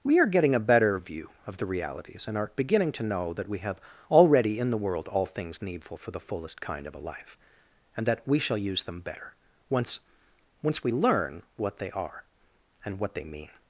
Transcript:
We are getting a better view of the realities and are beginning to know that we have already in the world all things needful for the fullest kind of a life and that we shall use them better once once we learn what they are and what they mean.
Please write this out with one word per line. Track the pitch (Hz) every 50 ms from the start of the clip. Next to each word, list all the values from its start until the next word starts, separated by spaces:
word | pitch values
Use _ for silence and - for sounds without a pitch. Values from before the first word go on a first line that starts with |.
| _
We | 269 302
are | 359 339
getting | 214 180 185 156 139 131
a | 117
better | 107 117 120 117 110 104 98
view | 92 87 82 78 80 78 - - _ _
of | - 95
the | 92 117
realities | 92 95 90 82 73 67 85 - - - 95 -
and | 110 107
are | 107 107 104 _
beginning | - 135 131 214 208 185 156 -
to | - 113
know | 107 101 90 90 85 85
that | 92 95
we | 98 104 90
have | 92 104 95 - - - - - - _
already | 151 156 180 160 147 131 107 107 107 110
in | 123 127
the | 120
world | 107 101 98 87 80 78 90
all | 98 98 95
things | - - - 90 85 85 -
needful | 101 95 87 87 - - 85
for | - - -
the | 90 92
fullest | - - 104 85 80 80 - -
kind | - - 80 73 71
of | 76 73
a | 71
life | 73 80 - - - - - _ _ _ _ _ _ _ _ _ _ _ _
and | - 113
that | 117 113 - -
we | 135 139 151
shall | - - 123 104
use | 101 98 95 90 -
them | - 87 90
better | 87 80 - - - - _ _ _ _ _ _ _ _
once | 135 127 120 - - - _ _ _ _ _ _ _ _ _ _ _ _
once | - 151 151 - -
we | 127
learn | 113 135 190 254 196 107 82 67 73 85 - _ _
what | - 107 98 - -
they | 101 92
are | - 98 90 76 - - - _ _ _ _ _ _ _ _ _ _ _ -
and | 104 98 98
what | 107 98 -
they | 78 76
mean. | 78 76 76 76 - - - _